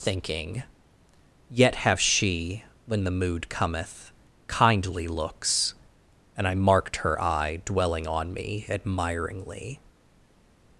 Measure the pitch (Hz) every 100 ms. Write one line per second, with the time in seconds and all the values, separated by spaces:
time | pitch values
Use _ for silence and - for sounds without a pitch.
0 | - 95 - 80 80 110 - - _ _
1 | _ - - _ _ 120 123 - 113 92
2 | - - 104 85 85 104 - _ - 107
3 | 92 90 90 85 - - 90 80 82 -
4 | - - - _ - - 117 104 92 90
5 | 85 82 80 - - - - - - _
6 | _ _ _ - 95 92 98 95 - -
7 | 82 78 87 78 76 85 - 95 90 82
8 | 80 80 82 92 101 104 - 101 - 92
9 | 85 85 80 98 - - - 143 - _
10 | _ _ _ _ _ _ -